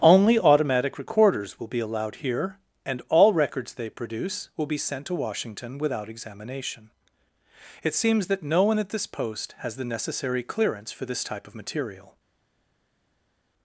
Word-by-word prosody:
Only 195 Hz, +8 st, +9 dB
automatic 145 Hz, -, +5 dB
recorders 210 Hz, -, +3 dB
will -, -, -7 dB
be 120 Hz, +1 st, -3 dB
allowed 110 Hz, -1 st, -3 dB
here, 145 Hz, +9 st, -3 dB, 0.3 s
and 130 Hz, -2 st, -4 dB
all 200 Hz, +6 st, +8 dB
records 140 Hz, -6 st, 0 dB
they 115 Hz, -2 st, -6 dB
produce 120 Hz, -, -6 dB
will 155 Hz, -, -1 dB
be 150 Hz, 0 st, -2 dB
sent 140 Hz, -1 st, -3 dB
to 180 Hz, -, -3 dB
Washington 120 Hz, -, -5 dB
without 135 Hz, -8 st, -3 dB
examination. 110 Hz, +1 st, -8 dB, 0.9 s
It -, -, 0 dB
seems 225 Hz, -4 st, +3 dB
that 195 Hz, -2 st, 0 dB
no 165 Hz, +6 st, +3 dB
one 215 Hz, +1 st, +3 dB
at 210 Hz, -2 st, -2 dB
this 220 Hz, -2 st, -2 dB
post 110 Hz, -2 st, -6 dB
has 120 Hz, -3 st, -6 dB
the 130 Hz, -, -5 dB
necessary 125 Hz, +2 st, -2 dB
clearance 115 Hz, -, -1 dB
for -, -, -8 dB
this 125 Hz, -1 st, -3 dB
type -, -, -7 dB
of -, -, -19 dB
material." -, -, -7 dB
135 Hz, 160 wpm, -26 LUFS, 115-185 Hz, 0.9 s, Only